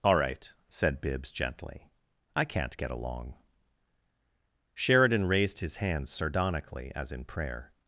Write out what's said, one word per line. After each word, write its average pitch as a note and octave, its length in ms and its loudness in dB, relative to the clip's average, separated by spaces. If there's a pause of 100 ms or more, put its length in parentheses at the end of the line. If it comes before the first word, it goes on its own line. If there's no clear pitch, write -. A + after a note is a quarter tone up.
"All G2 120 8
right," C2+ 360 0 (180)
said C#2+ 320 2
Bibbs, C2+ 300 -2
gently. - 580 -6 (480)
"I D#3 80 2
can't C#2 320 -4
get B1+ 140 -4
along." A#1+ 440 -8 (1400)
Sheridan A#2 520 4
raised G2 320 2
his E2+ 180 -4
hands D#2+ 340 -2
sardonically, D#2+ 840 -2
as C2+ 160 -6
in B1+ 140 -8
prayer. B1 480 -8 (140)